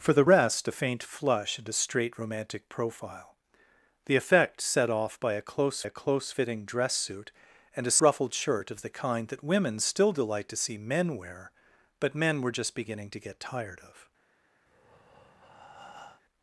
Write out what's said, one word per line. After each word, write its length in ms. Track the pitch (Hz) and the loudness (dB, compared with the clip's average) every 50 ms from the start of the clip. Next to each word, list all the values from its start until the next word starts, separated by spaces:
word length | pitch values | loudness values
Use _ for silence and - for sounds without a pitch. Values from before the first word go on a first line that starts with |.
For 120 | - - 147 | 4 6 6
the 120 | 143 | 8
rest, 460 | 139 165 190 175 127 110 - - - 113 | 10 10 10 8 8 4 2 0 -2 -4
a 40 | |
faint 300 | - - 143 127 123 117 | -4 -2 -2 -2 -2 -4
flush 560 | - - - - 147 139 120 104 101 - - - | -8 -12 -10 -2 2 2 2 2 0 -4 -8 -8
and 100 | 113 113 | -8 -6
a 40 | |
straight, 440 | 107 - - - - 127 117 120 117 | -4 -4 -4 0 0 0 0 0 -4
romantic 520 | - 113 107 110 107 107 - - 101 _ _ | -8 -8 -6 -6 -6 -6 -8 -10 -12 _ _
profile; 680 | - - 120 113 - - - 95 95 92 - - _ _ _ _ _ _ _ _ _ _ _ _ _ _ _ | -6 -4 -4 -4 -4 -8 -14 -14 -14 -16 -18 -20 _ _ _ _ _ _ _ _ _ _ _ _ _ _ _
the 100 | - 139 | 2 2
effect 460 | 131 - - 185 175 147 - _ - | 2 4 6 6 6 6 4 _ -6
set 280 | - - - 143 123 117 | -4 0 2 2 2 4
off 300 | 113 110 110 107 - - | 2 0 0 -2 -4 -4
by 140 | - 117 | -2 -2
a 100 | 104 104 | -2 -2
close 400 | - - - - 143 139 - - | -6 -6 -2 0 0 0 0 -4
a 100 | - 104 | -10 -10
close 400 | _ - - 147 139 135 131 - | _ -6 -2 -2 -2 -2 -2 -6
fitting 340 | - - 127 117 117 110 101 | -4 -2 -2 -2 -4 -8 -8
dress 300 | 98 117 120 127 127 - | -6 -2 -2 0 0 0
suit 380 | - - - 98 98 104 - _ - - - - - _ _ _ | -4 -4 -6 -8 -12 -14 -18 _ -20 -20 -20 -20 -20 _ _ _
and 100 | - 123 | -4 -2
a 140 | 123 - - | 2 4 6
ruffled 320 | 156 147 139 - 135 117 - | 6 6 6 4 -4 -4 -2
shirt 380 | - - 151 127 101 98 - | -4 -2 0 -2 -2 -2 -6
of 100 | 117 - | -12 -10
the 80 | - 113 | -10 -12
kind 380 | - - - 131 120 117 113 | -10 -6 -4 -2 -2 -2 -4
that 160 | 110 135 - - | -6 -10 -10 -2
women 340 | 147 185 208 185 127 107 | 0 2 2 2 0 -2
still 340 | 107 - - - - 196 214 | -2 -2 -2 4 4 4 4
delight 360 | 185 139 120 107 107 104 101 | 4 0 0 0 -2 -4 -4
to 80 | - 110 | -6 -6
see 200 | - - - 113 | -6 -6 -6 -6
men 420 | 104 107 113 135 170 180 170 147 | -10 -6 -2 0 0 0 0 -2
wear, 340 | 101 90 90 90 90 95 - _ _ _ _ _ _ _ _ _ _ | -6 -10 -12 -14 -16 -18 -20 _ _ _ _ _ _ _ _ _ _
but 160 | - 139 135 | -2 -2 0
men 260 | 151 160 160 156 143 | 0 0 2 2 2
were 100 | 127 123 | 0 -2
just 220 | 123 131 117 - _ | -2 -2 -4 -4 _
beginning 380 | - 113 110 110 104 101 101 | -6 -8 -8 -8 -10 -10 -12
to 80 | - 104 | -12 -12
get 200 | - 104 95 _ | -12 -12 -12 _
tired 400 | - - 131 127 113 98 87 - | -12 -8 -6 -6 -6 -8 -12 -16
of. 260 | - - - - - _ _ _ _ _ _ _ _ _ _ _ _ _ _ _ _ _ - _ _ _ - - - _ _ _ - - - - - - - - - - - - - - - _ _ _ _ _ | -20 -20 -20 -20 -20 _ _ _ _ _ _ _ _ _ _ _ _ _ _ _ _ _ -20 _ _ _ -20 -20 -20 _ _ _ -20 -20 -20 -20 -20 -20 -20 -20 -20 -20 -20 -20 -20 -20 -20 _ _ _ _ _